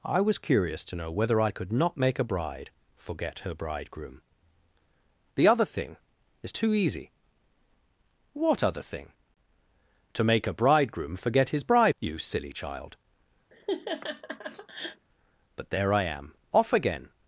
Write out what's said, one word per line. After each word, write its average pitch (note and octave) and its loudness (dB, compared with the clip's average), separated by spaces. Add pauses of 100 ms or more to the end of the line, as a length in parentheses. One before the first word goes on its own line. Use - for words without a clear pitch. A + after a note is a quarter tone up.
I E3 0
was G3+ 2
curious F2+ 2
to - -8
know E2 -6
whether A2 2
I G#2+ 2
could F#2+ -8
not D3 0
make B2+ 2
a - 0
bride D#2 -4 (260)
forget E2 -8
her F2+ -6
bridegroom. D2+ -10 (1120)
The D3 6
other A3 6
thing D2 -8 (440)
is - -6
too A3 0
easy." C#3 0 (1200)
"What D#4 2
other F2 0
thing?" D2 -10 (1040)
"To A2+ 2
make A2+ 4
a G2 -2
bridegroom A2+ 2
forget C3 2
his D3 -2
bride, A#3 4
you D#2 -4
silly C#2 -4
child! C#2 -10 (2500)
But - -12
there G2 2
I G2+ 4
am, D2 -6 (180)
off A3+ 4
again! G2 0 (180)